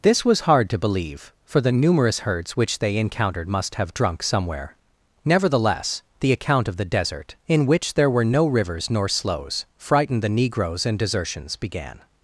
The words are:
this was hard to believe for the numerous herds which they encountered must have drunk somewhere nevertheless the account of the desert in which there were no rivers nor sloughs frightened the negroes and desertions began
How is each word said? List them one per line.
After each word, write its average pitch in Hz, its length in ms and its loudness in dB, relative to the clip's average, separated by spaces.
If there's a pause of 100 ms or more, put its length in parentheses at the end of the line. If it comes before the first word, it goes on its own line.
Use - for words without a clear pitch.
this 220 220 4
was 233 160 4
hard 135 300 4
to 107 80 -2
believe 87 520 -4 (120)
for - 180 0
the 120 100 2
numerous 131 480 4
herds 90 340 -6
which - 260 0
they 104 180 -2
encountered 98 540 -2
must 98 240 -4
have 92 180 -4
drunk 90 300 -2
somewhere 82 540 -4 (500)
nevertheless 143 760 2 (180)
the 135 120 2
account 127 360 0
of 90 100 -6
the 98 80 -2
desert 87 500 -4 (120)
in 151 180 4
which 160 260 0
there 143 180 4
were 120 140 2
no 135 220 2
rivers 92 440 -2
nor 101 200 0
sloughs 73 560 -4 (100)
frightened 143 460 0
the 107 80 0
negroes 104 560 0
and 110 120 0
desertions 90 580 -4
began 78 440 -10 (240)